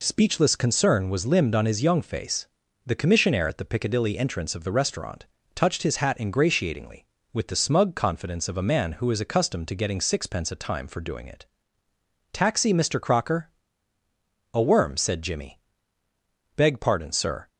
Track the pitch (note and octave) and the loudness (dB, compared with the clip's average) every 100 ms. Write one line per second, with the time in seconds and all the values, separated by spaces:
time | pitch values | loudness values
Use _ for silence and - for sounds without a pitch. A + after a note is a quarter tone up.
0 | - - G#3+ - D3 - A#2+ - G3+ A#2 | -4 2 2 4 2 4 0 4 4 4
1 | F#2 F#2+ G#2 F#3 B2+ A2 A2 G#2 D3+ F3 | 2 -2 2 4 4 4 2 2 2 2
2 | - - - - - _ _ _ A#2+ A2+ | -2 -8 -6 -8 -8 _ _ _ -6 0
3 | D#3 A3 G3 A2 D#2 - - A#2 G#2+ A#2+ | 4 4 4 2 0 -4 -4 -4 0 0
4 | A2 F#2+ C3 - D#2+ E2+ E2+ A2 C#3 - | 0 0 -2 -2 -6 -6 -2 0 0 -4
5 | C2 - - _ _ - F#3 - E3 - | -10 -12 -20 _ _ 0 0 2 -2 0
6 | C#3 - G#2+ B2 E3 - F2 C2+ A#1+ G#1+ | -2 0 -2 2 2 2 -2 -6 -12 -20
7 | _ _ _ A#2 - - - D#3 G3+ E3+ | _ _ _ -6 -4 -2 2 2 2 0
8 | G2+ F2 F2+ E2+ - F#2 G2 D3+ E2+ D#2+ | -2 -2 -6 -6 -4 -2 0 0 -2 -2
9 | B2 G#2+ G#2+ F#3 F3 F2 D#2+ F#2+ G#2 F#2+ | -2 -2 0 0 0 -4 -6 -4 -4 -2
10 | - G3+ - F#2 D#2+ F#2 - D#2+ C2 - | -2 -4 -4 -6 -6 -8 -6 -6 -6 -8
11 | E2 B1 B1 - - _ _ _ _ _ | -8 -10 -12 -18 -20 _ _ _ _ _
12 | _ _ _ - G3+ - A3+ F3 D#3 C3 | _ _ _ 0 0 2 2 2 2 -2
13 | - A#2+ - E3 - _ _ _ _ _ | 2 2 2 -4 -4 _ _ _ _ _
14 | _ _ _ _ _ A#2 A#2+ G#3+ D#2+ C2+ | _ _ _ _ _ 0 4 4 4 -2
15 | - F2 E2 D#2 C2+ _ _ _ _ _ | -2 -2 -4 -6 -8 _ _ _ _ _
16 | _ _ _ _ _ - D3+ C3 B2 F#2 | _ _ _ _ _ 2 2 4 0 0
17 | D#2+ - F2+ B1 - | -2 -4 -4 -6 -10